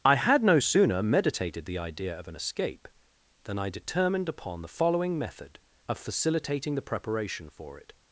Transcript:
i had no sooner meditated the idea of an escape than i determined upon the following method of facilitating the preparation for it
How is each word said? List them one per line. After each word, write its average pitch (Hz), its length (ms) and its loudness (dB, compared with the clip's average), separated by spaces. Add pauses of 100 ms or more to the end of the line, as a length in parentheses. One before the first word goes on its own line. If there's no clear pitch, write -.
i 139 120 6
had 240 280 4
no 185 160 8
sooner 123 440 4
meditated 107 640 0
the 90 120 -4
idea 85 400 -6
of 87 100 -12
an 82 80 -12
escape - 540 -6 (560)
than 101 140 -4
i 98 120 -2
determined 180 580 -2
upon 87 340 -8
the 82 60 -8
following 175 500 0
method 95 400 -8 (300)
of - 100 -2
facilitating 147 800 -2
the 135 60 -2
preparation 107 680 -4
for 73 280 -14
it - 160 -20 (180)